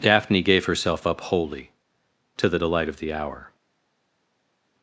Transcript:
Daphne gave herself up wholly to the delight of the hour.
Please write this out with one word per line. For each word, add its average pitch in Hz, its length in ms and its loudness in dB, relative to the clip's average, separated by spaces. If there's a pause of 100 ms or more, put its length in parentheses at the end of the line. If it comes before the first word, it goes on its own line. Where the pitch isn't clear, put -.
Daphne 104 400 4
gave 95 240 4
herself 85 420 -2
up 85 140 0
wholly 73 520 -4 (680)
to 110 100 0
the 85 140 0
delight 82 320 0
of 76 80 -12
the 78 160 -6
hour. 73 360 -10 (1300)